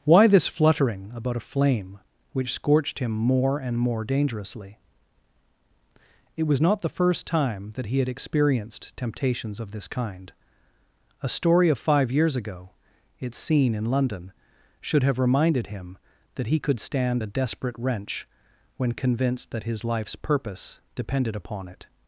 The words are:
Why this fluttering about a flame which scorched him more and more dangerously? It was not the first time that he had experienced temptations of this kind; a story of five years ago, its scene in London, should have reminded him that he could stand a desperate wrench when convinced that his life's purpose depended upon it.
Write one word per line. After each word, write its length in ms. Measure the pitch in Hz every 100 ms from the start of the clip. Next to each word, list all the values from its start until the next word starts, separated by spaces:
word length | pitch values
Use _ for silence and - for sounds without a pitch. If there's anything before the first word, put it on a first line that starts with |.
Why 220 | 147 175
this 220 | 220 190 -
fluttering 640 | - 156 156 131 95 98
about 220 | 120 120 120
a 80 |
flame 540 | - 139 143 117 92 98 _ _ _
which 200 | 135 127
scorched 440 | - - 151 143 -
him 140 | 123
more 480 | 110 117 131 135 143
and 180 | 131 120
more 260 | 120 113
dangerously? 760 | 110 139 143 113 98 117 98 104 _ _ _ _ _ _ _ _ _ _ _ _ _ _ _
It 120 | - 156
was 120 | 135
not 220 | 165 202
the 80 | 156
first 380 | - 180 175 -
time 460 | 165 135 101 101
that 100 | 107
he 140 | 107 135
had 100 | 127
experienced 880 | 123 - 151 147 127 107 - - -
temptations 600 | 120 - 131 123 110 101
of 140 | 104
this 140 | 104 -
kind; 440 | - 113 92 95 _ _ _ _ _ _ _ _ _
a 80 | 131
story 400 | - 170 175 175
of 80 | 135
five 340 | - 147 127
years 240 | 135 160
ago, 360 | 131 104 90 90 _ _ _ _ _
its 180 | 127 -
scene 380 | - 151 131
in 160 | 110 110
London, 400 | 135 135 98 92 _ _ _ _ _
should 240 | - 151
have 160 | 135 123
reminded 480 | 127 135 165 139 107
him 320 | 101 90 90 _ _ _
that 140 | - 117
he 100 | 151
could 220 | - 127
stand 440 | - 135 123 123
a 60 | 110
desperate 480 | 131 131 - 127 113
wrench 480 | 127 110 101 - - _ _ _ _ -
when 160 | 123
convinced 580 | 120 131 117 127 123 -
that 140 | 113
his 180 | 117 113
life's 320 | 113 117 107
purpose 640 | - - 143 107 92 - - _
depended 400 | - 113 135 117
upon 320 | 104 - 101 90
it. 200 | - - _